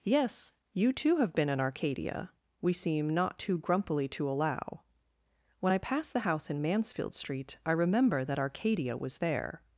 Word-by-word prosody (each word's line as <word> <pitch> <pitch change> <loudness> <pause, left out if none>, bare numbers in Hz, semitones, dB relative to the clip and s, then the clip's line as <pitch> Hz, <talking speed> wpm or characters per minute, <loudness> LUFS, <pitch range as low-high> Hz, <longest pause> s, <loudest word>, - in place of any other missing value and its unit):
"Yes, 255 +1 +1 0.2
you 230 +7 +4
too 315 +5 +3
have 235 - +2
been 155 -3 +3
in 140 -1 0
Arcadia," 135 +6 -2 0.3
we 180 +1 +2
seem 155 -3 0
not 180 +3 +1
too 190 -3 0
grumpily 165 -4 +1
to 140 +1 -3
allow. 145 0 -2 0.8
When 185 0 +3
I 190 - +5
pass 280 +10 -2
the 240 -6 -1
house 160 -3 0
in 145 -1 -2
Mansfield 215 +10 -1
Street 135 -1 -6
I 160 - -1
remember 170 - +4
that 140 +1 -2
Arcadia 140 - 0
was 130 +1 -5
there. 165 -5 -2
165 Hz, 170 wpm, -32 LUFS, 140-205 Hz, 0.8 s, I